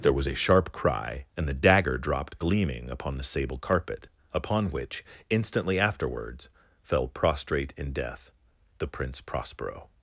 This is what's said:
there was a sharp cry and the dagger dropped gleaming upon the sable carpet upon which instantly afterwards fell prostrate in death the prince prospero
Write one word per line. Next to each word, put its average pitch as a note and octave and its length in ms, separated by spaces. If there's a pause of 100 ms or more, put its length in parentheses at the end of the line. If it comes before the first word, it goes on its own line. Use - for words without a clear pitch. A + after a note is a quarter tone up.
there C#2 120
was C#2 120
a D2 80
sharp F#2 380
cry A1+ 540 (120)
and D#2+ 100
the C#2+ 60
dagger C#2 460
dropped C#2 420
gleaming E2 500
upon C2+ 280
the C2+ 80
sable B1+ 340
carpet - 480 (260)
upon G#2 380
which - 340 (240)
instantly G2+ 500
afterwards B1 720 (360)
fell B1+ 240
prostrate D2 680
in C#2 160
death C2 380 (480)
the - 80
prince C2 340
prospero - 680 (140)